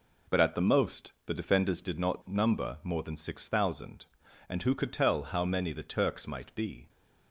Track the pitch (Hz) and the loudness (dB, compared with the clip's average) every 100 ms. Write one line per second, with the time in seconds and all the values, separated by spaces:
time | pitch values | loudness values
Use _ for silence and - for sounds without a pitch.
0 | _ _ _ 87 80 - 95 139 107 - | _ _ _ 4 4 4 4 4 2 -4
1 | - _ - 85 85 95 95 87 95 85 | -14 _ -6 -6 2 2 4 0 -2 -2
2 | 90 - - 101 110 101 58 69 90 85 | -2 -2 -4 0 2 2 -2 -6 -4 -2
3 | 78 78 - - - 110 98 76 - - | -4 -6 -6 -6 -4 0 0 -2 -10 -14
4 | - _ - - - 90 - 135 131 - | -20 _ -20 -20 -8 -2 0 0 -2 2
5 | 135 80 69 87 90 92 90 73 76 - | 2 2 0 -2 0 0 -2 -4 -6 0
6 | 95 - - 67 64 - 107 64 - _ | 0 0 -8 -10 -8 -6 -6 -8 -18 _
7 | _ _ _ | _ _ _